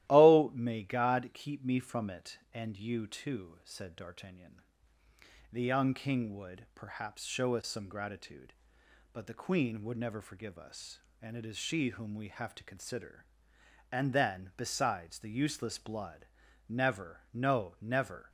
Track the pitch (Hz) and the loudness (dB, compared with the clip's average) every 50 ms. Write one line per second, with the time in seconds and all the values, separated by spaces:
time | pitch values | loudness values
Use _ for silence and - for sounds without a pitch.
0 | _ - 139 147 156 160 160 156 151 - 147 127 117 120 113 110 101 - - 123 | _ 10 12 12 12 12 12 12 8 4 -2 -4 -2 -2 -2 -4 -6 -2 0 2
1 | 120 123 127 127 123 117 - - - 147 147 139 131 127 127 127 123 - - 120 | 4 4 4 2 0 -4 -14 -12 -10 -10 -10 -6 -2 0 0 0 -2 -2 -4 -4
2 | 107 98 92 82 - - - - _ _ - 117 113 113 104 95 104 117 120 117 | -4 -4 -6 -10 -14 -16 -18 -18 _ _ -10 -8 -8 -8 -8 -8 -6 -4 -4 -4
3 | 110 98 - - - 147 135 107 92 85 85 85 _ - - - 101 90 85 - | -4 -6 -10 -10 -6 -6 -6 -6 -8 -12 -18 -20 _ -18 -14 -12 -12 -12 -12 -14
4 | 95 87 90 - - 95 92 90 90 - - - _ _ _ _ _ _ _ _ | -14 -14 -14 -16 -16 -16 -16 -18 -20 -20 -20 -20 _ _ _ _ _ _ _ _
5 | _ _ _ _ - - - - - - 107 120 123 123 131 135 135 131 127 - | _ _ _ _ -20 -20 -20 -20 -20 -8 -4 -2 0 2 4 4 4 2 2 0
6 | - 139 135 123 117 107 101 101 98 90 92 95 110 _ _ - - 101 - - | -2 0 0 0 0 -2 -6 -8 -10 -12 -12 -14 -18 _ _ -16 -14 -14 -10 -8
7 | 113 107 - - - - - - 127 127 120 113 - - - 110 101 92 95 101 | -8 -10 -8 -10 -10 -8 -4 0 0 0 0 0 -2 -4 -8 -8 -8 -8 -8 -8
8 | 101 104 101 - - - - - 65 - _ _ _ _ _ _ _ _ - - | -8 -8 -8 -12 -14 -18 -18 -18 -20 -20 _ _ _ _ _ _ _ _ -20 -20
9 | - _ _ 117 107 - 113 - - - 185 180 135 117 110 107 104 113 123 113 | -20 _ _ -14 -12 -12 -14 -10 -2 0 2 2 2 2 0 -4 -6 -6 -4 -4
10 | 120 117 104 107 98 - 101 90 107 104 87 85 76 67 - - - - - - | -4 -4 -4 -6 -10 -10 -14 -12 -12 -12 -12 -14 -18 -16 -14 -14 -14 -14 -16 -18
11 | _ _ _ _ 110 110 113 120 113 113 104 - - - 160 165 139 123 110 - | _ _ _ _ -14 -10 -10 -8 -8 -8 -8 -8 -6 -4 -2 0 0 -2 -2 -4
12 | 113 104 104 107 107 98 - - 120 110 - - - - - - - - 127 113 | -8 -8 -6 -8 -8 -10 -8 -8 -8 -8 -8 -14 -18 -18 -18 -14 -10 -8 -6 -6
13 | 92 - - - - _ _ _ _ _ _ _ - - - - - _ - 123 | -8 -10 -18 -20 -20 _ _ _ _ _ _ _ -20 -20 -20 -20 -14 _ -2 0
14 | 139 139 123 143 135 107 95 92 95 92 - - 120 - - - 135 120 104 90 | 0 2 4 4 4 4 0 -6 -12 -16 -10 -8 -6 -6 0 0 2 2 0 -2
15 | 82 82 - - - 110 107 127 147 151 143 - 123 113 - - - - 107 107 | -8 -14 -16 -12 -12 -6 -2 0 0 0 -2 -4 -6 -6 -6 -8 -8 -6 -6 -6
16 | 98 87 78 73 - - _ _ - - - _ _ - 110 123 131 131 113 98 | -6 -8 -12 -16 -20 -20 _ _ -20 -20 -20 _ _ -8 -2 2 2 2 2 0
17 | 92 82 82 - - _ - 117 127 139 139 120 98 87 - _ 101 113 127 135 | -10 -14 -14 -20 -20 _ -6 -2 2 2 2 2 0 -4 -10 _ -6 -2 0 0
18 | 127 95 92 - - - | 0 -2 -8 -16 -14 -18